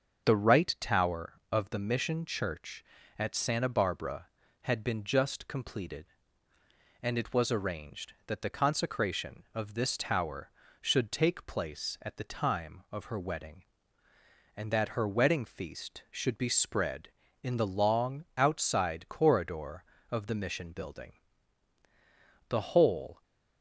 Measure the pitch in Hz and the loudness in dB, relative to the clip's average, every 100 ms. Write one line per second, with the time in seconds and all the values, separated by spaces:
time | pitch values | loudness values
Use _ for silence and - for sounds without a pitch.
0 | _ _ - 107 107 135 180 - - 101 | _ _ 4 6 8 6 6 -4 0 2
1 | 90 85 82 - _ 110 98 98 101 127 | 2 0 -10 -16 _ -2 0 -4 -2 -2
2 | - 160 165 - 98 80 - - _ - | -2 -4 -6 -4 -4 -4 -12 -16 _ -20
3 | - - 107 - - 117 127 117 95 87 | -20 -6 -4 -2 -2 0 2 4 2 2
4 | 73 69 - _ _ _ - 117 107 110 | -4 -6 -12 _ _ _ -2 -2 0 -4
5 | 101 131 135 - - 139 - 107 87 85 | 2 2 2 -4 -8 -8 -6 -8 -8 -10
6 | - _ _ _ _ _ _ _ _ _ | -14 _ _ _ _ _ _ _ _ _
7 | 123 120 110 127 123 113 95 82 73 - | -2 -2 0 0 2 0 0 -6 -10 -14
8 | - _ - 107 101 - 139 151 165 - | -14 _ -8 -6 -6 2 2 2 -4 0
9 | 104 - - - - 113 107 104 131 - | -2 -2 -8 -14 -10 -8 -6 -4 -4 -4
10 | - 98 82 69 - _ - _ - 139 | 0 0 0 -6 -12 _ -20 _ 0 2
11 | 110 - 160 - - - 82 73 - - | 0 0 0 0 -8 -6 -6 -6 -10 -8
12 | 107 - - - 143 90 82 85 _ 104 | -12 -10 -12 -4 -2 -2 -6 -16 _ -12
13 | - 110 90 82 78 82 _ _ _ _ | -6 -6 -4 -6 -8 -18 _ _ _ _
14 | _ _ _ _ _ - 107 110 107 - | _ _ _ _ _ -10 0 0 0 0
15 | 110 101 139 165 113 - 80 - - - | 0 4 4 2 -2 -8 -8 -8 -12 -14
16 | _ - - 117 123 - - 107 82 65 | _ -4 -4 -2 0 2 2 0 0 -4
17 | - _ _ _ 127 123 104 95 104 113 | -12 _ _ _ -4 0 0 4 4 4
18 | 127 139 170 - 139 - - 104 90 82 | 0 -6 -10 2 2 4 0 2 0 -2
19 | - - 160 110 85 82 73 80 _ _ | -10 4 6 6 2 -6 -8 -12 _ _
20 | _ 117 104 110 95 - 85 82 76 - | _ -4 -2 -4 -2 -6 -8 -8 -8 -10
21 | - _ _ _ _ _ _ _ _ _ | -14 _ _ _ _ _ _ _ _ _
22 | _ _ _ _ _ 117 - 175 147 85 | _ _ _ _ _ -2 4 6 6 4
23 | 67 - _ _ _ _ | -6 -14 _ _ _ _